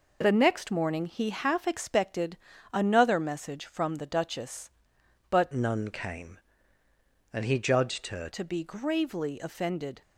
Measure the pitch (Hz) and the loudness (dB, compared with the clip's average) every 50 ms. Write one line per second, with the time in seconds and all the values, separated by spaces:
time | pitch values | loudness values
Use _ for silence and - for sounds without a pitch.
0 | _ _ _ _ 175 208 202 214 262 339 349 - - - 202 170 160 160 156 160 | _ _ _ _ 4 4 6 8 6 6 4 2 -6 -2 0 0 0 0 0 -2
1 | 170 170 - - 226 214 190 - - 269 311 349 - - 330 - - - - 214 | -4 -6 -4 -4 -4 -4 -4 -2 -2 0 0 0 -2 -4 -4 -4 -8 0 0 0
2 | 190 - - 180 170 165 180 _ _ - - - - - - 202 202 202 214 226 | 0 0 -2 -4 -4 -4 -6 _ _ -20 -20 -20 -16 -6 -2 0 2 6 6 6
3 | 247 240 208 170 160 151 147 143 - - 143 143 - - _ - 170 160 160 147 | 6 6 4 0 0 -2 -6 -6 -8 -10 -10 -10 -12 -12 _ -2 -2 -2 -2 -6
4 | 147 139 - 165 165 165 - 139 117 - - - - - _ _ _ _ _ _ | -6 -2 -2 -2 -2 -2 -6 -8 -8 -10 -12 -16 -16 -18 _ _ _ _ _ _
5 | _ _ _ _ _ _ - 180 175 - 143 127 120 117 113 110 107 104 - - | _ _ _ _ _ _ 4 4 4 4 0 0 0 0 0 0 -4 -6 -8 -8
6 | - 98 85 85 87 82 90 - _ _ _ _ _ _ _ _ _ _ _ _ | -8 -8 -8 -10 -12 -16 -18 -20 _ _ _ _ _ _ _ _ _ _ _ _
7 | _ _ _ _ _ _ - 113 107 120 135 127 - - 131 127 131 123 - - | _ _ _ _ _ _ -6 -4 0 2 0 0 4 4 4 4 4 2 -2 -10
8 | - - 104 90 82 82 - - 185 165 175 170 165 - - 208 247 302 320 320 | -8 -8 -8 -8 -8 -8 -8 -8 -6 -4 -4 -6 -6 -6 -10 -6 -2 0 0 0
9 | 320 269 - 175 156 147 143 - - 160 - - 180 170 180 165 147 139 127 - | 0 -2 -2 -4 -4 -4 -4 -6 -10 -12 -6 -4 -4 -2 -2 -4 -4 -8 -8 -12
10 | _ _ _ | _ _ _